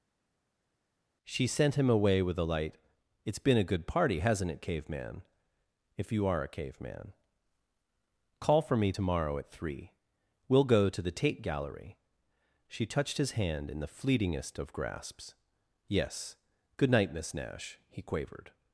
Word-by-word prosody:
She 130 - 0
sent 145 +4 +3
him 135 -3 +4
away 100 -4 +5
with 90 0 -1
a 85 - +1
light 80 -1 -2 0.5
"It's 110 -1 -4
been 130 +1 +5
a 100 -4 +1
good 90 -5 -1
party, - - +2
hasn't 100 -6 +2
it, 75 - -10
caveman? 75 -5 -7 0.8
(If - - -5
you 105 -2 +2
are 90 -5 +1
a 70 - -6
caveman.) 65 - -11 1.3
Call 150 +1 +5
for 145 -6 +1
me 100 -2 +3
tomorrow 85 -7 -1
at 70 - -8
three. 75 -6 -9 0.6
We'll 135 +2 +7
go 105 -6 +6
to 95 - -5
the 90 -1 -3
Tate 145 +9 0
Gallery." 70 -6 -7 0.7
She 115 - -4
touched 145 +6 -1
his 135 -3 +1
hand 80 - -2
in 75 - -8
the 75 - -8
fleetingest 115 -11 0
of - - -7
grasps. - - -8 0.5
"Yes. - - -2 0.4
Good 140 -2 +4
night, 105 -8 +5
Miss 80 -1 -6
Nash," - - -9
he - - -13
quavered. - - -7
95 Hz, 155 wpm, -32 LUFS, 80-125 Hz, 1.3 s, We'll